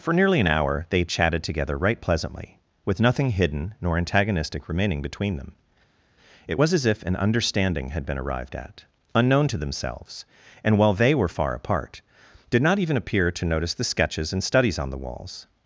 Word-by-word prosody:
For 165 - 0
nearly 190 -1 +5
an 100 - +3
hour 75 0 +1
they 90 -2 +2
chatted 85 -1 +1
together 75 -3 -3
right - - 0
pleasantly, - - -4 0.3
with 100 - -2
nothing 125 +4 +3
hidden 90 -2 -1
nor 85 -1 -1
antagonistic 95 -1 0
remaining 85 -4 -1
between 95 +6 -4
them; 65 - -14 1.0
it - - -4
was 150 +5 +4
as 165 -10 +2
if 110 -1 +1
an 90 +2 -3
understanding 95 - 0
had 75 -2 -6
been 70 -3 -5
arrived 65 -2 -6
at, - - -14 0.3
unknown 135 +5 +5
to - - -4
themselves, 75 -2 -7 0.4
and 110 -1 +4
while 105 0 +5
they 120 +10 +5
were 90 - +2
far 75 -6 -2
apart. - - -5 0.5
did 120 - +3
not 190 +6 +4
even 160 -6 0
appear 95 -7 +1
to 90 0 -6
notice 85 0 -1
the - - -5
sketches 80 -1 0
and 95 0 -2
studies 115 0 +3
on 70 -4 -4
the 65 - -8
walls. 65 -2 -12
90 Hz, 190 wpm, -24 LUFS, 75-115 Hz, 1.0 s, nearly